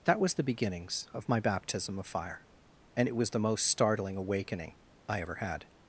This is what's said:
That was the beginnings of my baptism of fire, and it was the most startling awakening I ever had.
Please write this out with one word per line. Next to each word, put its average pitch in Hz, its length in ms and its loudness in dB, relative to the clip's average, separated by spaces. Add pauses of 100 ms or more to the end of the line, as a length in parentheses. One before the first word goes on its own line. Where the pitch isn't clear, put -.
That 196 140 6
was 190 140 4
the 160 100 0
beginnings 101 680 -2
of - 160 -6
my 120 100 6
baptism 101 600 -2
of 95 80 -8
fire, 85 400 -8 (500)
and 123 120 4
it 120 80 -4
was 117 140 2
the 120 80 -2
most 110 280 2
startling 101 500 4
awakening 95 600 -4 (320)
I 107 120 -2
ever 82 160 -6
had. 85 300 -6 (220)